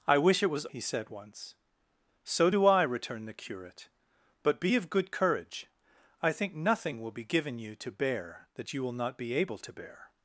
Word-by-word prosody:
"I 145 - +7
wish 185 +6 +5
it 200 - +5
was," 150 -3 -3
he 120 - -11
said 110 0 -3
once. 105 -1 -14 0.7
"So 170 +2 +4
do 195 0 +4
I," 195 -2 +8
returned 120 -5 -4
the 110 - -11
curate. 90 -3 -13 0.5
"But 150 - +2
be 185 +7 +3
of 220 -10 0
good 190 -1 0
courage, 185 - -1 0.6
I - - +4
think 200 -4 -4
nothing 205 - 0
will 115 0 -8
be 120 0 -11
given 145 -2 -1
you 110 -1 -11
to - - -9
bear 110 -8 -4
that - - -8
you 135 -2 -4
will 125 -1 -3
not 120 +1 -4
be 120 -1 -6
able 185 - 0
to - - -12
bear." - - -16
140 Hz, 205 wpm, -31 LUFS, 115-185 Hz, 0.7 s, I